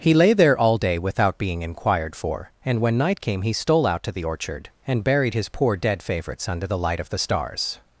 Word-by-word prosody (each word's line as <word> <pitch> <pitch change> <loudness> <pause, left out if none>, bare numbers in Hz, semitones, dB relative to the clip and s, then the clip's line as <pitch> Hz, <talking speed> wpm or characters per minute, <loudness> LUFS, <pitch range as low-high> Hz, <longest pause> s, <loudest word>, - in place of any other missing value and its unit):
He 160 -1 +5
lay 175 +7 +8
there 165 - +6
all 115 -1 +4
day 90 -4 0
without 95 +2 0
being 90 -4 -4
inquired 80 -1 -2
for, - - -6
and 125 -4 0
when 115 0 +2
night 180 +10 +1
came 95 -4 -3
he 110 +1 -1
stole 160 +6 +3
out 85 0 0
to - - -6
the 90 -2 -7
orchard 80 -1 -6 0.2
and 125 -5 -1
buried 130 -2 +2
his 110 -4 -1
poor 120 -5 0
dead 100 -1 -1
favorites 85 -1 -5
under 90 +2 -4
the 95 - -2
light 85 -2 -2
of - - -8
the - - -4
stars. - - -2
105 Hz, 235 wpm, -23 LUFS, 85-130 Hz, 0.2 s, lay